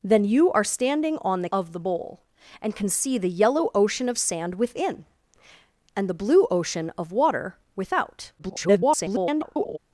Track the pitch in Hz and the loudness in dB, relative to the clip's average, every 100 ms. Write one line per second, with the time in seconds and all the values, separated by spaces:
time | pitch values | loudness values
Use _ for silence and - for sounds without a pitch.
0 | 190 214 202 247 349 - 202 - 254 302 | 4 4 4 4 4 4 0 0 0 0
1 | 311 311 190 185 175 196 170 170 175 170 | -2 -2 -2 -2 -2 -4 -4 -6 -4 -4
2 | - - _ _ - - 214 - 196 - | -6 -16 _ _ -20 -10 -8 -4 -4 -2
3 | 269 254 185 175 214 294 320 208 208 - | -2 -2 -2 2 2 4 0 2 2 2
4 | 254 240 - 165 175 180 233 - 359 - | -4 -2 -4 -4 -6 -2 -4 -2 -4 -6
5 | - _ _ _ - - _ _ _ - | -16 _ _ _ -20 -20 _ _ _ -6
6 | 196 170 202 349 - 180 165 170 160 - | -4 -4 4 4 6 0 -2 -6 -6 -8
7 | 165 196 302 - 190 - _ - 190 370 | -4 2 2 0 -6 -14 _ -10 -2 -2
8 | - - - _ 185 - 175 196 262 302 | -2 -10 -20 _ -12 -4 2 4 4 2
9 | 175 196 180 302 - 302 - - _ | 0 -2 0 -2 -2 -4 -4 -8 _